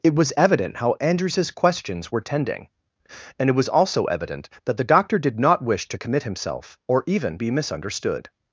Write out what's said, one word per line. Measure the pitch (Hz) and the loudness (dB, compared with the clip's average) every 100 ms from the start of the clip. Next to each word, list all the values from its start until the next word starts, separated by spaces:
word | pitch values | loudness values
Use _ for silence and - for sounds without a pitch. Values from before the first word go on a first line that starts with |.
It | 165 | 2
was | 151 151 | 2 0
evident | - 190 156 92 - | 4 4 4 -2 -2
how | 120 - | -2 0
Andrews's | 151 175 185 190 - | 0 0 0 -2 -4
questions | - 180 175 - 87 - | 0 0 0 -6 -8 -4
were | 117 | -6
tending, | - 147 123 - - _ _ _ _ - - - | -2 -4 -2 -6 -12 _ _ _ _ -20 -20 0
and | 135 | 2
it | |
was | 131 127 | 2 2
also | 156 190 123 | 2 2 0
evident | - 82 82 71 - - | 0 -2 -4 -8 -12 -10
that | - 113 | -4 -2
the | |
doctor | 120 165 - 208 | 4 4 4 0
did | 139 110 | 0 2
not | 139 170 | 2 2
wish | 120 98 - | 0 -2 -2
to | 107 | -8
commit | 117 139 | -2 -2
himself | 120 92 87 64 - - - | -2 -6 -6 -8 -10 -16 0
or | 127 | 0
even | - 196 117 85 | 2 -2 -2 -2
be | 117 | -2
misunderstood. | 135 151 76 95 - 113 67 - _ _ | -2 -4 -6 -8 -4 -4 -4 -8 _ _